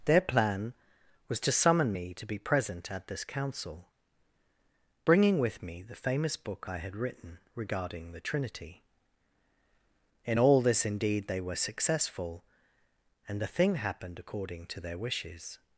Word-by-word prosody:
Their 165 +4 +8
plan 110 - +1 0.5
was - - -2
to - - +3
summon 165 -9 +6
me 90 -2 -6
to 110 - -11
be 105 -1 -6
present 105 -8 0
at 95 -1 -8
this 100 - -5
council, 135 - -6 1.2
bringing 195 +2 +7
with 120 -5 -1
me 85 0 -11
the 115 +5 -15
famous 145 +4 -1
book 100 -4 -9
I 90 -1 -5
had 100 +3 -9
written 100 -7 -7 0.2
regarding 90 -6 -6
the 85 - -13
Trinity. 135 - -5 1.4
In 115 -1 +1
all 130 +2 +8
this, 120 -3 +5
indeed, 105 -1 -1
they 95 -2 -2
were 90 -1 -6
successful, 105 - 0 0.8
and 100 +1 -5
the 110 - -1
thing 185 +2 +3
happened 95 - -6
according 90 -5 -9
to - - -8
their 85 0 -8
wishes. 90 -8 -6
105 Hz, 150 wpm, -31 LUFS, 90-130 Hz, 1.4 s, Their